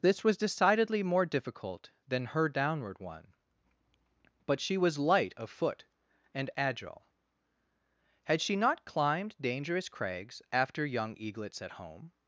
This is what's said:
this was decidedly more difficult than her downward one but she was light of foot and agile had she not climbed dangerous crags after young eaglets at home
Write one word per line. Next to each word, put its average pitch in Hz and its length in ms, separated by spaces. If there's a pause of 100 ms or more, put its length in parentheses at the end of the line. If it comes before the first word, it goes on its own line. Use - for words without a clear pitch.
this 190 220
was 220 120
decidedly 214 680
more 180 240
difficult - 640 (160)
than 127 180
her 156 240
downward 139 500
one 82 340 (1120)
but 139 120
she - 160
was 175 220
light 143 400
of 113 100
foot - 380 (480)
and 135 240
agile 131 460 (1200)
had 160 180
she 202 140
not 240 300
climbed 165 540
dangerous 143 500
crags 98 520 (100)
after 131 360
young 113 320
eaglets 107 420
at 92 120
home 92 420 (140)